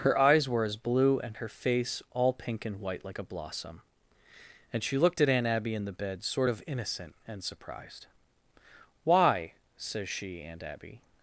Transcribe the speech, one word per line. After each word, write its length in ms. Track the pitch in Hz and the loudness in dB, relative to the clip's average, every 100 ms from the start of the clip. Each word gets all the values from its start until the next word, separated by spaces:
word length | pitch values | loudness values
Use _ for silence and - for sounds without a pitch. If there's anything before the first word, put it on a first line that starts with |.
Her 160 | 139 135 | 2 6
eyes 320 | 139 156 135 | 6 6 4
were 140 | 117 | 0
as 140 | 110 107 | 0 -2
blue 420 | 120 127 135 135 | 0 4 4 2
and 140 | 117 107 | -2 -8
her 100 | 113 | -10
face 540 | - 127 123 120 - - | -4 0 0 0 -8 -8
all 220 | 123 127 | 2 2
pink 320 | 123 - 113 | 2 -6 -4
and 140 | 113 101 | -6 -6
white 260 | 98 92 | -6 -6
like 140 | - 98 | -8 -10
a 40 | |
blossom, 580 | 95 90 78 - 85 85 _ _ _ _ _ - - - _ | -8 -8 -8 -10 -10 -14 _ _ _ _ _ -20 -20 -20 _
and 80 | 120 | -4
she 160 | - 139 | -2 4
looked 240 | 170 - | 4 4
at 80 | 143 | 4
Aunt 160 | 127 | 4
Abby 300 | 117 113 110 | 4 0 0
in 100 | 110 | -2
the 60 | 101 | -4
bed 320 | 92 101 92 | -4 -6 -4
sort 260 | - - 127 | -4 0 0
of 160 | 110 - | 0 -6
innocent 480 | 131 107 - 85 - - | -6 -6 -8 -10 -14 -12
and 160 | 104 | -10
surprised. 640 | - - - 60 - - - _ _ _ _ _ - - - _ | -10 -10 -12 -12 -14 -20 -20 _ _ _ _ _ -20 -20 -20 _
'Why,' 520 | - 180 170 98 82 _ _ _ | 4 6 6 4 -4 _ _ _
says 320 | - 110 95 | -8 -6 -6
she, 320 | - 98 85 | -6 -8 -10
'Aunt 220 | 80 82 | -12 -10
Abby 380 | 80 73 85 113 _ _ | -10 -12 -14 -18 _ _